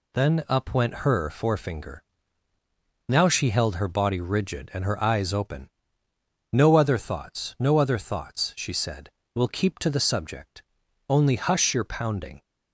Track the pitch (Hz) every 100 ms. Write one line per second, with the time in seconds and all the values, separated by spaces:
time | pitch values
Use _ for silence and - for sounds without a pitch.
0 | _ 123 139 160 - 131 - 127 120 -
1 | 147 110 78 - 113 104 - 80 76 67
2 | _ _ _ _ _ _ _ _ _ _
3 | - 135 180 - 131 104 113 87 98 95
4 | 101 92 87 104 101 87 - 92 95 104
5 | 107 110 92 101 101 76 65 _ _ _
6 | _ _ _ _ _ 117 151 156 143 117
7 | - 87 - - - - 131 151 135 117
8 | - 95 - - - - - 90 - 73
9 | 73 _ _ 120 123 - 185 - 165 139
10 | - 110 80 - - - _ _ _ _
11 | - 143 143 123 - 180 - 127 107 -
12 | 117 101 - 71 _ _ _